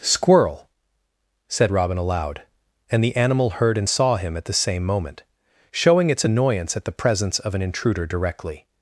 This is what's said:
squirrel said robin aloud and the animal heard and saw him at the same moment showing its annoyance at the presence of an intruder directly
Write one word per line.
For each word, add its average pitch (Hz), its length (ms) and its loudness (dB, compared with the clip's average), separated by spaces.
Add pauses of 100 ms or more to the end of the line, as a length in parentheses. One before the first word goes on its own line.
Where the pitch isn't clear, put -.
squirrel 147 640 2 (800)
said 107 240 0
robin 90 280 0
aloud 85 460 -4 (460)
and 113 140 2
the 120 140 -2
animal 127 320 2
heard 113 280 0
and 101 120 -2
saw 131 280 0
him 85 200 -6
at 82 80 -8
the - 100 -8
same 90 300 -2
moment 92 400 -4 (480)
showing 170 400 4
its - 120 -2
annoyance 113 520 0
at 104 80 -6
the - 80 -4
presence 104 480 -2
of 101 160 -6
an 95 60 -2
intruder 92 440 -2
directly 87 640 -6 (140)